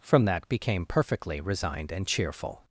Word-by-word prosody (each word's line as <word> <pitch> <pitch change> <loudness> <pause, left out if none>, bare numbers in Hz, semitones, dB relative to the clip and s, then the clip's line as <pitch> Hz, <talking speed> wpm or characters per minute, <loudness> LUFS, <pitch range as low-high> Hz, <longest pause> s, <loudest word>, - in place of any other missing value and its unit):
From 145 -7 +7
that 95 -4 0
became 110 -7 0
perfectly 75 - 0
resigned 80 -4 -3
and 95 0 -4
cheerful. - - -1
95 Hz, 155 wpm, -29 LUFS, 80-105 Hz, -, From